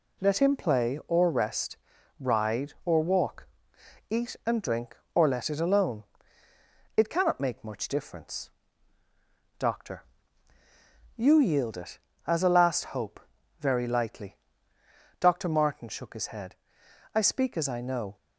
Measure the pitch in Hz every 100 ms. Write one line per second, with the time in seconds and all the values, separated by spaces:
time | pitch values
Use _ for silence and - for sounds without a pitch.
0 | _ _ 190 196 277 285 - 131 120 139
1 | - 170 180 135 107 - - - _ _
2 | _ _ 127 113 107 117 143 - - 160
3 | 165 190 131 - - _ _ _ - -
4 | _ 233 240 - - 233 143 117 120 -
5 | _ - 156 127 - 147 170 202 170 107
6 | - _ _ _ _ _ _ _ _ -
7 | 220 349 381 - 135 113 110 104 - 147
8 | - 85 - - - _ _ _ _ _
9 | _ _ _ _ _ _ 123 107 - 90
10 | _ _ _ _ _ _ _ _ _ _
11 | - - 240 311 226 143 117 92 87 -
12 | _ _ - 165 180 175 175 - - 135
13 | 110 - _ _ _ _ 143 123 120 120
14 | 113 - 98 _ _ _ _ _ _ _
15 | _ _ 180 170 175 156 151 - 117 -
16 | 120 110 - 110 92 _ _ _ _ -
17 | - 220 208 - 262 175 143 120 123 127
18 | 101 101 _